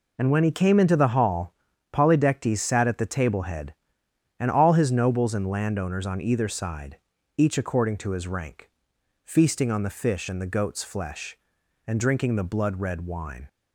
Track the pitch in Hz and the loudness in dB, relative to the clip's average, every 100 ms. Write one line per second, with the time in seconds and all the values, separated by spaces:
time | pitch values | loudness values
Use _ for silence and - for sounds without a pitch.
0 | _ - 127 151 160 156 190 202 185 165 | _ -2 0 2 2 2 4 6 6 4
1 | 135 127 110 87 87 _ _ _ _ - | 4 4 2 0 -6 _ _ _ _ 2
2 | 151 160 139 135 117 107 - 123 120 113 | 4 6 4 0 -2 -2 0 2 2 0
3 | 110 - 123 101 87 80 73 - _ _ | -4 0 0 0 -4 -8 -10 -16 _ _
4 | _ _ _ _ 123 135 160 165 143 123 | _ _ _ _ 0 4 6 6 4 2
5 | 123 123 120 107 95 101 107 101 92 92 | 2 2 0 0 -2 -2 -2 -2 -4 -4
6 | 95 95 95 117 107 - 90 78 71 - | -4 -4 -2 -2 -2 -4 -8 -8 -12 -18
7 | _ _ _ - 151 - - 127 113 104 | _ _ _ 0 0 0 -2 0 0 -2
8 | 101 92 87 92 76 - _ _ _ _ | -4 -4 -4 -6 -8 -16 _ _ _ _
9 | _ _ - 160 160 - 123 107 101 - | _ _ 0 2 2 2 0 0 -2 -2
10 | 127 92 - 92 92 107 101 - - 101 | -2 -2 -4 -6 -4 -2 -4 -6 -8 -8
11 | 80 73 - - _ _ _ _ - 110 | -8 -10 -14 -16 _ _ _ _ -6 -2
12 | 123 135 127 110 87 107 104 95 95 87 | 0 0 0 -2 -2 -2 -2 -2 -6 -6
13 | 87 85 78 64 71 _ _ | -8 -8 -10 -12 -18 _ _